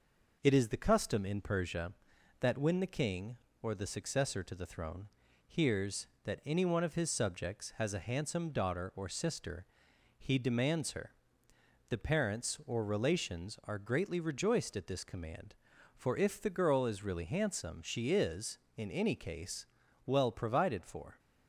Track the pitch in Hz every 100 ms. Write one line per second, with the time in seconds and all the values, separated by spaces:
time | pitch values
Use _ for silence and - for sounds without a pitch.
0 | _ _ _ _ 143 135 110 - - 214
1 | - 110 95 104 - 98 87 87 87 -
2 | _ _ _ _ 127 117 147 180 185 -
3 | 120 90 104 120 _ _ 113 101 101 -
4 | - 135 139 98 87 90 87 - 80 85
5 | 104 _ _ _ _ - 147 101 101 -
6 | - _ - 95 139 165 180 170 170 170
7 | 165 - 107 90 87 98 - - 110 95
8 | 98 127 147 170 170 131 92 87 92 -
9 | 98 - 165 - - 80 - _ _ _
10 | _ _ - 135 123 120 135 165 - -
11 | - _ _ _ _ _ _ _ _ 117
12 | - 156 113 113 - - 139 117 104 104
13 | 127 170 - 85 92 - - 104 101 131
14 | 196 175 160 135 196 233 - 101 - 90
15 | - 95 80 82 - - _ - - _
16 | 127 127 202 - 214 185 175 135 123 98
17 | 101 85 82 170 214 - 87 82 - -
18 | 120 190 107 82 113 - _ - 104 131
19 | 214 131 95 80 90 - - _ _ _
20 | - 135 123 - 113 131 185 101 - 78
21 | 76 - _ _